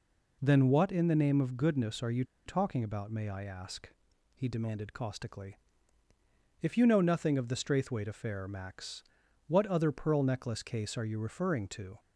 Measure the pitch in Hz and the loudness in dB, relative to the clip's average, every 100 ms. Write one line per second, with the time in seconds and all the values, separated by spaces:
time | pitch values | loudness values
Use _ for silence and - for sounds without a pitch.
0 | _ _ _ _ 131 139 127 139 196 180 | _ _ _ _ 4 6 8 6 4 2
1 | 170 156 143 139 127 123 156 143 110 - | 4 4 4 4 2 0 0 2 -2 -2
2 | 117 120 127 _ - 180 196 131 110 107 | -2 -2 -4 _ -6 -2 -2 -2 -2 -4
3 | 101 110 107 95 101 92 92 - - _ | -6 -6 -4 -6 -8 -10 -12 -14 -16 _
4 | _ _ _ _ 131 113 113 104 107 - | _ _ _ _ -4 -2 -4 -4 -8 -8
5 | 117 - 113 - 98 - _ _ _ _ | -8 -6 -10 -10 -14 -16 _ _ _ _
6 | _ _ _ _ _ _ 160 - 240 214 | _ _ _ _ _ _ -2 4 6 6
7 | 175 170 160 139 120 123 - 139 - 117 | 4 2 2 0 0 -6 0 0 0 -6
8 | 104 - 117 98 95 98 92 - - - | -6 -6 -6 -6 -6 -8 -10 -12 -14 -14
9 | _ _ _ _ - 170 214 175 156 - | _ _ _ _ 0 2 2 2 0 0
10 | 160 151 135 127 123 110 - 113 104 - | 0 2 2 0 -4 -6 -6 -6 -4 -6
11 | 110 110 110 - 185 139 98 - 95 101 | -4 -4 -6 -2 -2 0 -4 -10 -12 -16
12 | _ | _